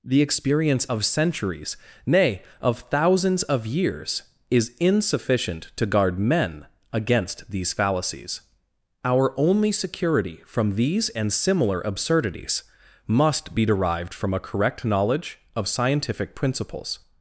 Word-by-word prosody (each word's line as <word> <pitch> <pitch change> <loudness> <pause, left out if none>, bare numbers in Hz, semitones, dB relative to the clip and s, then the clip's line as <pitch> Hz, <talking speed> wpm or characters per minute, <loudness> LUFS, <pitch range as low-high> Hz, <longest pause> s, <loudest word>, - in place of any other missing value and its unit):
The 135 +3 +4
experience 145 -1 +2
of 120 -6 -3
centuries, 100 - 0 0.3
nay, - - +4 0.2
of 125 -2 0
thousands 185 +5 +3
of 135 - -1
years, 170 +11 -2 0.3
is 120 -1 +2
insufficient 170 - +1
to 115 - 0
guard 100 -3 +2
men 95 - 0 0.3
against 110 -4 -1
these 90 -4 -1
fallacies; 95 -3 -2 0.6
our 130 +1 +2
only 200 +8 +3
security 165 - -1
from 105 -4 -1
these 180 - +2
and 110 -2 -2
similar 110 - +2
absurdities 105 - -1 0.4
must 145 +6 +2
be 115 - +2
derived 90 -5 0
from 95 -3 -3
a - - 0
correct 100 +6 -2
knowledge 105 - 0 0.2
of 110 -4 -2
scientific 135 +7 -1
principles. 135 -2 -4
120 Hz, 120 wpm, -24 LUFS, 100-155 Hz, 0.6 s, The